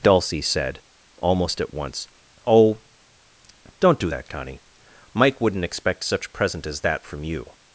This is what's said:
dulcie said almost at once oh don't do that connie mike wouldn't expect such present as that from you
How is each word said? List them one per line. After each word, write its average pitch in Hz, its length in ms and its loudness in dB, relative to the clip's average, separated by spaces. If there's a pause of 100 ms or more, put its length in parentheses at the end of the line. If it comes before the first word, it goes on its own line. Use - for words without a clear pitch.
dulcie 90 380 4
said 67 380 -4 (380)
almost 90 440 0
at - 120 -6
once 71 340 -10 (380)
oh 110 340 6 (1000)
don't 175 200 4
do 87 120 -2
that 71 220 -8
connie 67 320 -12 (520)
mike 135 280 2
wouldn't 98 240 0
expect - 400 -4
such - 300 -6
present 87 320 -4
as 73 160 -8
that 78 240 -4
from 73 180 -10
you 80 280 -8 (220)